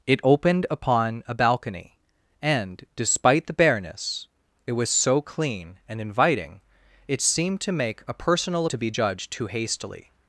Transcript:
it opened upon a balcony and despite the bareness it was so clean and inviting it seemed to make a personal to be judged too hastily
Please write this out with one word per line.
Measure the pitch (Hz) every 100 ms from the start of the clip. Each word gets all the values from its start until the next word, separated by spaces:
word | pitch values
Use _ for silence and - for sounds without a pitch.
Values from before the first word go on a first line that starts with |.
| -
it | 131
opened | 135 143 175 180 180
upon | 156 - 117 113 117 -
a |
balcony | 123 120 123 - 90 - _ _ _ _ _
and | 147 139 95 90 -
despite | - 117 - 127 151 -
the |
bareness | 170 165 113 87 - - - - _ _ _
it | -
was | 120 117
so | - 135 139
clean | - - 151 101 82 95 -
and | 110
inviting | 107 104 160 120 76 92 _ _ _ _ -
it | 135
seemed | - - 175 190
to | -
make | 175 117 107 -
a |
personal | - - 170 - 170 165
to | 123
be | 113
judged | 107 107 92 -
too | - 110
hastily | 113 113 - 101 90 _ _